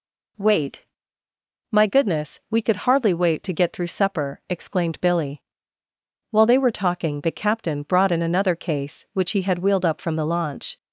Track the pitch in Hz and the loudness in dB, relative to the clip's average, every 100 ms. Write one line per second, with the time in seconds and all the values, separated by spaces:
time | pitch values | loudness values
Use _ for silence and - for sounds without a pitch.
0 | _ _ _ - 202 196 143 - _ _ | _ _ _ -2 2 2 -2 -8 _ _
1 | _ _ _ _ _ _ _ 208 214 269 | _ _ _ _ _ _ _ 0 4 2
2 | 226 156 151 - _ 226 220 202 - 269 | 2 -2 -4 -12 _ -2 0 0 2 2
3 | 226 170 175 160 - 165 175 - 175 - | 2 2 2 0 -2 0 0 0 -6 -2
4 | 196 - 139 - _ 180 - 185 170 160 | -2 -2 -6 -8 _ -8 -4 -2 -2 0
5 | 180 175 143 147 _ _ _ _ _ _ | 0 0 -2 -8 _ _ _ _ _ _
6 | _ _ _ 214 220 262 262 - 190 180 | _ _ _ 2 4 4 2 0 -2 0
7 | 156 147 160 - 208 220 170 147 143 185 | -4 -2 -4 -2 -2 -2 -2 -4 0 2
8 | 190 170 170 175 196 170 - 147 143 - | 2 0 0 0 0 -2 -2 -4 -4 -10
9 | - 190 180 196 185 175 190 196 170 151 | -6 -4 0 0 0 0 0 2 0 -2
10 | 180 160 156 170 160 135 - - _ | -4 -2 -2 -2 -4 -6 -10 -10 _